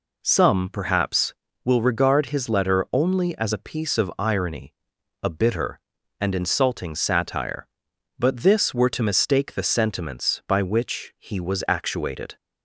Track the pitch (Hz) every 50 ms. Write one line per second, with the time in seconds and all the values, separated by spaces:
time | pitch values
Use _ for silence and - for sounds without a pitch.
0 | _ _ _ _ _ - - - 185 151 104 95 92 92 - 104 92 - 95 90
1 | 73 - - - - - _ _ _ _ _ _ _ 123 127 120 110 127 117 110
2 | 139 131 139 147 147 - 147 139 123 - 110 98 95 95 95 95 - _ - 131
3 | 160 180 190 185 180 175 - - 113 104 107 98 _ - - 156 160 - - -
4 | 101 90 - - 101 110 107 98 92 87 78 69 69 - _ _ _ _ _ _
5 | _ _ _ _ - 95 78 78 110 120 107 85 71 - - _ _ _ _ _
6 | _ _ _ _ 104 101 92 92 90 - - - 135 127 123 - 95 82 78 -
7 | - - 95 87 90 - - 78 60 52 50 - - _ _ _ _ _ _ _
8 | _ _ _ - 117 131 135 120 117 185 208 208 - - - 120 123 127 - -
9 | 117 107 95 - - - 135 135 139 - - - 90 - - 120 110 110 - -
10 | 85 73 67 62 - - - - _ - 95 101 98 90 104 113 120 - - -
11 | - - _ _ - - 107 92 87 87 98 92 - - 90 87 - - - 90
12 | 76 71 65 62 - - - _ _ _ _ _